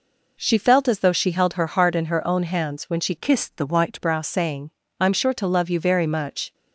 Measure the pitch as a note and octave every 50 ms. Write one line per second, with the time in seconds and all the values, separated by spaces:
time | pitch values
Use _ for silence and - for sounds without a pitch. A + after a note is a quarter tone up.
0 | _ _ _ _ _ _ _ _ - - A3+ G#3 - - B3 C#4 - B3+ A3 -
1 | - F3+ F3 - - F#3+ E3 F#3 F#3 F3+ - F3+ E3 D#3 - F#3+ F3+ F3 E3+ E3+
2 | E3 D#3 E3+ D#3+ - F3 F3+ F#3 F3 D#3+ F3+ F3 D#3+ D3 C#3+ D3 - _ E3+ E3
3 | - - D3 _ - - C#4+ - - - _ - D3 C#3 E3 E3 E3 - - -
4 | - E3+ D#3+ D#3 D#3 - - F#3 E3+ E3 D3 C#3 C#3+ D#3 _ _ _ _ _ _
5 | F#3+ G3 F#3+ - - C4 B3+ - G#3 F3+ F3+ F3+ F3 E3+ F3 E3 D#3+ F3+ F#3 F3+
6 | E3+ D#3 D#3 D#3+ D3 C#3 _ - - - _ _ _ _